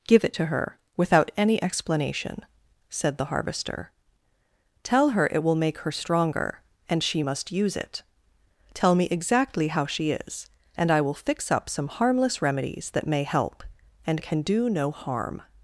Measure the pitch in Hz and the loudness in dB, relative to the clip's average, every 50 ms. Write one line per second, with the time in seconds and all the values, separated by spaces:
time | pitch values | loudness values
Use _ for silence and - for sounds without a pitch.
0 | _ - 226 220 - - - - 165 156 160 - - - - _ _ _ _ - | _ 8 6 6 6 2 -2 -4 -4 -2 -2 -4 -4 -4 -8 _ _ _ _ -2
1 | 175 - 180 160 147 - - - 208 214 220 - - 185 - - - - 160 151 | 2 6 6 6 6 4 0 0 2 2 2 0 0 -4 -4 -6 -2 -2 0 0
2 | 143 135 139 - - - - - - _ _ _ _ _ _ _ _ _ - - | 0 -2 -4 -6 -8 -8 -10 -12 -16 _ _ _ _ _ _ _ _ _ -8 -2
3 | - 151 139 - 143 143 147 143 - - 147 - - - - - - - _ _ | -2 -2 -2 -2 -6 -2 -2 -4 -2 -4 -6 -6 -8 -8 -8 -8 -10 -14 _ _
4 | _ _ _ _ _ _ _ _ _ _ _ _ _ _ _ _ _ - 240 262 | _ _ _ _ _ _ _ _ _ _ _ _ _ _ _ _ _ 0 4 4
5 | 294 294 233 202 151 - - 156 156 160 160 160 160 160 156 - - 156 147 - | 4 4 4 2 0 2 0 0 2 2 2 2 2 0 -2 -2 -8 -6 -6 -6
6 | - - 170 170 165 160 - - - - - - _ _ _ _ _ - 175 165 | -4 0 0 2 2 0 -2 -4 -6 -6 -8 -10 _ _ _ _ _ -2 -2 0
7 | 151 - - 160 147 135 139 - - - 170 185 208 196 - - - - - - | 0 0 -2 -2 -2 -2 -4 -6 -8 -6 -2 -2 -2 -2 -2 -4 -8 -8 -10 -14
8 | - _ _ _ _ _ _ _ _ _ _ _ _ _ - - - 180 180 175 | -14 _ _ _ _ _ _ _ _ _ _ _ _ _ -4 2 4 4 6 4
9 | 180 - 175 170 165 - 240 247 - - - - 156 156 156 156 143 143 - - | 4 2 0 -4 0 2 2 2 2 0 0 -2 -2 0 0 -2 -2 -2 -4 -2
10 | 156 151 139 - - - - - - - _ _ _ _ _ - 170 165 160 151 | -2 -2 -2 -2 -6 -10 -12 -14 -14 -16 _ _ _ _ _ -2 2 4 4 4
11 | 147 139 143 - - - 302 - - - 156 110 - - - - 143 147 - - | 2 0 -2 -4 -2 -4 -4 -4 0 0 0 0 0 -4 -4 -4 -4 -4 -2 0
12 | 233 247 254 254 254 254 - - - 143 139 135 131 - - - - - - - | 2 2 4 2 2 0 0 0 0 0 0 0 -4 -4 -8 -10 -12 -4 -4 -2
13 | - 156 151 143 143 - - 147 113 - - _ - - - _ - - _ _ | 0 0 0 0 0 0 0 0 0 0 -4 _ -16 -16 -16 _ -20 -20 _ _
14 | - - 160 156 - - 165 156 151 - 202 226 240 247 208 156 139 143 151 - | -4 -4 -4 -4 -2 -2 -2 -2 0 0 0 0 2 0 0 0 0 -2 -4 -6
15 | - 147 127 113 - - - - - _ _ - | -8 -6 -4 -4 -4 -6 -8 -10 -14 _ _ -20